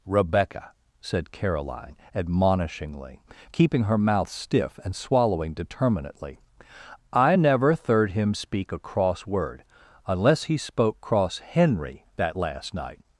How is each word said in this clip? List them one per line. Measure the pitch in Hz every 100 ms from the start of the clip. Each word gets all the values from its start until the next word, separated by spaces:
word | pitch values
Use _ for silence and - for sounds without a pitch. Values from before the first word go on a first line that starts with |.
Rebecca," | - 101 87 101 98 - - _ _ _
said | - 90 76
Caroline | - 101 78 71 62 - - -
admonishingly, | 104 87 87 95 92 82 - 76 71 65 65 _ - -
keeping | - 165 139
her | 107 107
mouth | 107 104 -
stiff | - - 131 69 -
and | 98 -
swallowing | - 131 117 87 80
determinately." | 80 82 - 131 98 71 - 71 - _ _ - - - - _
I | 123 135
never | 185 151 131 135
third | 165 - 110 107
him | 95 104
speak | 101 - 104 95
a | 82
cross | - - 92 90 -
word, | 98 73 62 _ _ - - -
unless | 92 113 156
he | - 156
spoke | - - 110 -
cross | - 107 92 -
Henry | - 165 170 98 67 67 _ -
that | 85 85
last | 82 69 -
night. | 90 65 - _